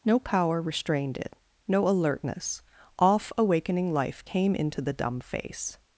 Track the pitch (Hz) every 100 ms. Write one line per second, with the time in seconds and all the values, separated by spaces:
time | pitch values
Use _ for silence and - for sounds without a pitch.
0 | 214 247 - 190 170 165 165 160 - 147
1 | 139 - - - _ _ - 190 196 190
2 | 160 - 135 - - - _ - - -
3 | 185 208 - - 214 165 - 180 180 151
4 | 127 - - 185 190 190 151 147 135 139
5 | 120 123 - - - - - - _